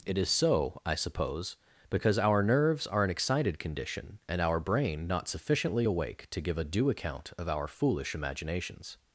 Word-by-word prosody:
It 95 - -3
is 95 -5 +1
so, 65 - +4
I - - +1
suppose, - - -2 0.3
because - - +2
our 105 -1 +5
nerves 150 +8 +3
are 105 0 +2
an 95 - +2
excited 105 - +1
condition, 80 +6 -7
and 85 +1 -2
our 80 -1 +2
brain 80 0 0
not 90 -1 -2
sufficiently 120 -6 +1
awake 100 -6 -2
to - - -3
give 85 -2 -3
a 80 - -1
due 105 - +2
account 115 - -6
of 85 -1 -6
our 75 -1 -2
foolish 65 - -1
imaginations. 80 +4 -6
90 Hz, 175 wpm, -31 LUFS, 80-105 Hz, 0.3 s, our